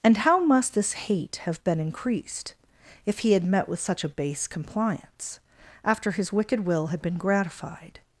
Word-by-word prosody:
And 225 0 +8
how 335 - +5
must 260 -4 +5
this 210 -1 +2
hate 195 -7 -3
have 170 -2 -4
been 170 -3 +1
increased, 165 +10 -4 0.5
if 210 0 -1
he 225 - +3
had 190 -3 +5
met 190 0 +2
with - - -4
such 180 0 -2
a 160 - -2
base 145 -1 -3
compliance, 215 +7 -5 0.5
after 220 -1 +2
his 200 -1 -3
wicked 215 +1 +1
will 165 -3 +1
had 170 0 -4
been 170 +1 -3
gratified. 195 -1 -2
195 Hz, 175 wpm, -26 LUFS, 170-220 Hz, 0.5 s, And